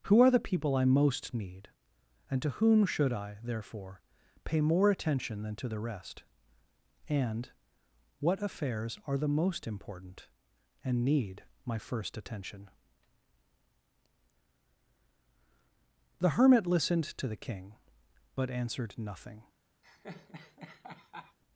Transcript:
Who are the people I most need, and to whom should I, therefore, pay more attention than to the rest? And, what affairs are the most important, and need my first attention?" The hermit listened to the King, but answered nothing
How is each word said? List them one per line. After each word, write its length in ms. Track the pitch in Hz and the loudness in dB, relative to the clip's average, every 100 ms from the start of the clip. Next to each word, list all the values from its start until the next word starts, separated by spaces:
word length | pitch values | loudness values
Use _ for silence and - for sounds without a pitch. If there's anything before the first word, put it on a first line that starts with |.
Who 180 | - 214 | 6 8
are 100 | 254 | 8
the 80 | 240 | 6
people 360 | - 175 147 | 0 -2 2
I 100 | 135 | 2
most 480 | 131 135 147 - - | 4 6 4 2 -6
need, 360 | 117 92 95 - _ _ _ _ _ _ | -6 -6 -12 -18 _ _ _ _ _ _
and 120 | 131 | -2
to 80 | 147 | -2
whom 340 | - 226 220 | 2 6 6
should 280 | 196 - 139 | 4 2 0
I, 240 | 113 101 104 | 0 -6 -8
therefore, 580 | 113 113 - 107 95 95 _ _ _ _ | -6 -6 -6 -10 -12 -14 _ _ _ _
pay 160 | - 160 | -2 0
more 300 | 151 170 202 | 2 4 4
attention 540 | 196 160 135 - 104 | 2 0 0 -2 -6
than 120 | 107 107 | -6 -6
to 120 | 117 | -4
the 100 | 107 | -4
rest? 440 | 113 98 - - _ _ _ _ _ _ _ _ - | -6 -8 -12 -18 _ _ _ _ _ _ _ _ -2
And, 420 | 147 120 110 120 _ _ _ _ _ _ _ | 0 0 -2 -8 _ _ _ _ _ _ _
what 220 | 151 196 | -2 0
affairs 560 | 208 - 135 110 113 - | -4 -4 -4 -2 -6 -8
are 120 | - 139 | -4 -2
the 100 | 147 | 0
most 400 | 147 185 175 - | 0 0 -2 -8
important, 600 | 101 - 92 92 95 - _ _ _ _ _ | -8 -10 -12 -14 -18 -20 _ _ _ _ _
and 220 | 131 123 | -2 0
need 380 | 123 147 101 92 - _ | 2 0 -2 -8 -18 _
my 120 | - 113 | -6 -6
first 400 | - 120 - - | -4 -6 -6 -10
attention?" 520 | - 104 92 98 98 _ _ _ _ _ _ _ _ _ _ _ _ _ _ _ _ _ _ _ _ _ _ _ _ _ _ _ _ _ _ _ _ _ _ _ | -10 -10 -10 -14 -18 _ _ _ _ _ _ _ _ _ _ _ _ _ _ _ _ _ _ _ _ _ _ _ _ _ _ _ _ _ _ _ _ _ _ _
The 120 | 170 | 0
hermit 360 | 147 262 247 | 6 8 8
listened 380 | 175 175 - 170 | 6 0 2 0
to 240 | 156 - 123 | -2 -6 -6
the 100 | 110 | -6
King, 380 | - 98 95 107 _ _ _ _ _ | -6 -8 -10 -20 _ _ _ _ _
but 160 | - 127 | -6 -4
answered 460 | 123 120 - 113 - | -2 -4 -4 -6 -6
nothing 460 | 107 98 107 107 - _ _ _ _ _ 214 170 - 165 - _ 175 - - - _ - - _ _ | -8 -8 -14 -18 -20 _ _ _ _ _ -16 -16 -18 -20 -20 _ -20 -18 -20 -20 _ -20 -20 _ _